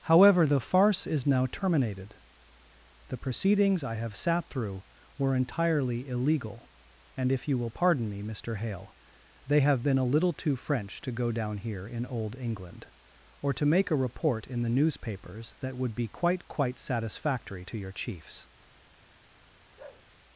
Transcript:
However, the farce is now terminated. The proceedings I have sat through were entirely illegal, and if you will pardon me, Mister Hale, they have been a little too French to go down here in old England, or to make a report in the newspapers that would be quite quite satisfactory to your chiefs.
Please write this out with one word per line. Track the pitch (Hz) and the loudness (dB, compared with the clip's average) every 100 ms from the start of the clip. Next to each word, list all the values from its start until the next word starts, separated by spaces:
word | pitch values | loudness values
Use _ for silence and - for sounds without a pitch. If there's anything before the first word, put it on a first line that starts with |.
However, | - 165 202 180 156 | 6 8 8 8 4
the | 139 | 2
farce | - 185 208 196 | 4 4 4 2
is | - 156 127 | 0 0 2
now | 131 127 | 2 2
terminated. | - 190 160 117 98 101 - - - - - - - - - - | -2 0 2 2 -2 -10 -16 -20 -20 -20 -20 -20 -20 -20 -20 -10
The | 127 | -6
proceedings | 135 123 196 202 196 185 | -2 0 2 4 2 2
I | 131 | -2
have | 110 113 | -4 -4
sat | 104 175 170 - | -2 0 0 -2
through | 131 107 95 - - - - | -4 -4 -6 -10 -20 -20 -2
were | 135 | 0
entirely | 131 127 - 170 156 131 120 139 | 2 0 0 0 2 0 -4 -4
illegal, | 120 131 156 113 107 - - - - - | 0 2 0 -2 -10 -16 -20 -20 -20 -12
and | - 127 | -2 0
if | 131 - | 0 0
you | 127 | 0
will | 117 | -2
pardon | - 180 147 113 | 0 2 2 0
me, | 101 | -4
Mister | 107 110 - | -6 -6 -6
Hale, | 104 113 92 95 - - - - - | -4 -4 -6 -12 -20 -20 -20 -20 -20
they | - 147 | 0 4
have | 139 131 | 4 2
been | 135 135 | 2 2
a | |
little | 127 147 175 | 4 2 2
too | 160 156 | 0 -2
French | 135 - 131 98 - | -2 -2 -2 -2 -8
to | - | -6
go | 117 120 | -2 -2
down | 113 107 104 | 0 -2 -4
here | 110 98 101 | -4 -6 -6
in | 120 123 | -6 -4
old | 123 107 120 | -4 -4 -4
England, | 120 101 90 - - - - - - - | -4 -4 -8 -12 -18 -20 -20 -20 -20 -6
or | 139 | -4
to | 135 | 0
make | 147 170 190 | 2 2 2
a | |
report | 147 127 - 156 113 - | 0 0 0 -2 -2 -4
in | 123 | -2
the | 117 | 0
newspapers | 120 156 - 117 98 87 101 117 - | 2 2 0 -6 -8 -8 -12 -12 -8
that | 131 127 | -8 -4
would | 127 | -4
be | 113 117 | -2 -6
quite | - 175 180 - | 0 0 0 -4
quite | - 127 127 | -2 -2 -2
satisfactory | - 120 110 - 151 127 - 95 | -4 -2 -2 -4 -2 -2 -6 -10
to | 92 110 | -6 -6
your | 95 | -6
chiefs. | - - 90 - - - - - - - - - - - - - - - - - - - - _ | -6 -8 -8 -10 -14 -14 -20 -20 -20 -20 -20 -20 -20 -20 -20 -20 -20 -20 -20 -20 -20 -20 -20 _